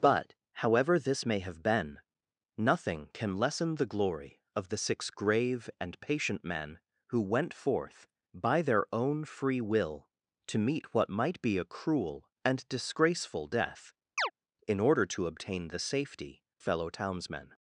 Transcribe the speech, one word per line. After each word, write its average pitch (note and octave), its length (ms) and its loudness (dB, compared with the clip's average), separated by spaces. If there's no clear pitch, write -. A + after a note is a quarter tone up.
But, C3 320 4
however C3 460 4
this C3+ 260 -2
may A2 140 2
have F2 220 -8
been, E2 380 2
nothing G#2+ 560 0
can G2 240 -4
lessen D#3 380 -2
the C#3+ 100 0
glory F#2 560 -2
of G#2 140 -4
the G#2+ 80 -4
six - 340 -4
grave A2+ 580 0
and F2+ 200 -8
patient - 440 -4
men D#2+ 360 -6
who A#2+ 120 0
went A#2 320 0
forth, - 540 -4
by A#2 280 0
their A#2+ 320 4
own C#3+ 320 0
free C3 360 -2
will G2+ 460 0
to - 100 -2
meet B2 360 0
what A2 160 4
might B2 320 -2
be G#2 160 2
a E2+ 80 0
cruel F2+ 640 -2
and C3 240 0
disgraceful C#3+ 800 0
death, G#2+ 460 -4
in G2 140 0
order D#3+ 260 4
to - 200 -4
obtain E2+ 420 -6
the F2 120 -6
safety - 640 -6
fellow E2+ 320 -2
townsmen. F2 640 -6